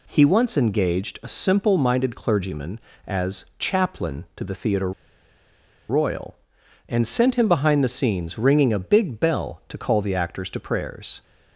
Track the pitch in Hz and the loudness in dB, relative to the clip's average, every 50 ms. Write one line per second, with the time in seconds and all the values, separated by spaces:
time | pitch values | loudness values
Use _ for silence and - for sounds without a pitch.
0 | _ - - - 143 143 180 220 247 233 - 147 123 110 98 110 95 87 85 92 | _ -2 4 4 4 6 6 2 0 0 0 0 0 2 2 2 0 2 0 0
1 | 98 - - - - 117 - - - 190 190 202 - 214 196 175 135 123 123 127 | -2 -6 -12 -14 -12 -10 -8 -4 0 0 0 2 2 2 2 2 2 2 2 0
2 | 127 123 117 - - - 107 101 92 98 78 73 71 80 101 117 _ - - _ | -2 -2 -6 -4 -2 0 0 0 0 -4 -6 -6 -6 -8 -8 -10 _ -20 -20 _
3 | _ - 98 92 90 92 95 - - _ _ _ - - - 185 185 - - - | _ -6 -2 -2 -2 -2 -4 -6 -10 _ _ _ -6 -2 0 0 0 -2 -2 -4
4 | 98 80 69 71 90 _ _ - 107 92 95 - - 110 98 95 95 92 95 _ | -4 -4 -4 -6 -10 _ _ -8 -6 -6 -6 -4 -2 0 0 0 0 -2 -4 _
5 | _ _ _ _ _ _ _ _ _ _ _ _ _ _ _ _ _ - 135 151 | _ _ _ _ _ _ _ _ _ _ _ _ _ _ _ _ _ -2 0 0
6 | 156 107 80 - - - - _ _ _ _ _ _ _ _ _ _ - - 120 | 0 0 -4 -6 -8 -12 -16 _ _ _ _ _ _ _ _ _ _ -2 0 0
7 | 117 - - - 240 262 247 247 233 208 175 139 135 156 151 147 135 120 - - | 0 0 2 2 2 2 4 2 2 2 2 2 4 2 4 4 2 0 0 0
8 | 139 117 98 90 85 82 - - 113 135 143 151 143 123 110 101 92 - 202 226 | 0 0 0 0 -2 -6 -6 2 2 4 4 6 4 4 2 0 2 2 2 2
9 | 214 156 117 - 165 165 151 101 78 60 60 - _ _ - - - - 117 107 | 2 0 -2 0 0 0 0 0 -4 -6 -8 -14 _ _ -14 -8 -2 0 0 2
10 | 101 101 92 92 87 85 - - 92 - - 107 - - 120 98 80 - - - | 2 0 0 0 -2 -2 -4 -8 -8 -6 -8 -10 -4 -4 -4 -4 -4 -6 -10 -10
11 | 104 - - - _ _ _ _ _ _ _ | -10 -10 -10 -10 _ _ _ _ _ _ _